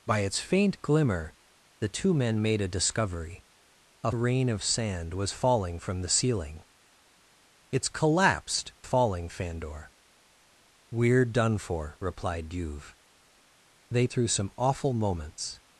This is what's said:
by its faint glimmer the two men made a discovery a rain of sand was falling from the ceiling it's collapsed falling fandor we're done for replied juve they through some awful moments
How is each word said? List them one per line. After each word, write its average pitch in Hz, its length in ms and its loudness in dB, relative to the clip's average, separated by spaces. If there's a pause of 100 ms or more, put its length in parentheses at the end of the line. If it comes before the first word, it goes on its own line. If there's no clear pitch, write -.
by - 140 2
its 98 200 -2
faint 196 420 2
glimmer 117 540 0 (440)
the 107 100 -2
two - 240 0
men 117 280 2
made 110 200 2
a 98 60 0
discovery 90 760 -2 (600)
a 113 80 0
rain 123 400 2
of 107 140 -2
sand 90 500 -2
was 98 180 -2
falling 95 480 0
from 92 220 -4
the 87 80 -4
ceiling 82 540 0 (1080)
it's - 180 -2
collapsed 156 920 2
falling 98 500 2
fandor 78 640 -8 (960)
we're 120 340 6
done 113 340 2
for 78 420 -6
replied 85 500 -4
juve 78 460 -8 (920)
they 123 180 2
through 120 180 2
some 98 300 0
awful 135 360 0
moments 92 680 -4 (200)